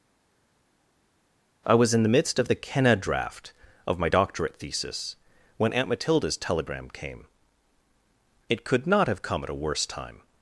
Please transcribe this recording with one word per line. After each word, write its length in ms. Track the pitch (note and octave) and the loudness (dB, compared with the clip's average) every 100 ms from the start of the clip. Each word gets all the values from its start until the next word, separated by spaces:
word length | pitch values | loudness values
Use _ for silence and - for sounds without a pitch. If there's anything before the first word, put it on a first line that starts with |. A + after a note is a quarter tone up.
| _ _ _ _ _ _ _ _ _ _ _ _ _ _ _ _ - | _ _ _ _ _ _ _ _ _ _ _ _ _ _ _ _ 2
I 80 | |
was 200 | A#2 A#2 | 4 6
in 80 | A2+ | 4
the 80 | A2 | 4
midst 280 | B2+ - - | 4 2 -2
of 120 | B2 | 0
the 80 | A2 | -2
kenna 400 | - C#3+ C3 G#2+ | 0 2 4 4
draft 560 | E2+ C#2 A#1+ - - _ - _ - | 2 -4 -4 -10 -20 _ -20 _ -6
of 120 | F2+ | -2
my 100 | E2+ | 2
doctorate 500 | F#2 F#2+ - D#2+ - | 2 2 -2 -6 -6
thesis 600 | C#2 - B1 - - - _ _ _ - | -10 -8 -8 -10 -12 -16 _ _ _ -2
when 160 | A2 | 0
Aunt 160 | A#2+ C3+ | 0 -2
Matilda's 480 | A2+ - D#3+ E2 - | -2 0 0 0 -6
telegram 520 | - E2+ C#2+ C#2 C2 | -2 -2 -2 -8 -10
came. 380 | - C#2+ A#1+ - _ _ _ _ _ _ _ _ _ _ _ _ | -12 -12 -12 -18 _ _ _ _ _ _ _ _ _ _ _ _
It 160 | A2+ | -6
could 220 | - B2 D3+ | 0 -2 2
not 220 | G#3 D#3 | 2 2
have 140 | F#2+ | -2
come 200 | - E2+ | -4 -6
at 80 | C#2 | -4
a 40 | |
worse 300 | C#2+ D2+ D2 | -4 -4 -4
time. 360 | - - B1 A1 _ _ | -6 -8 -14 -16 _ _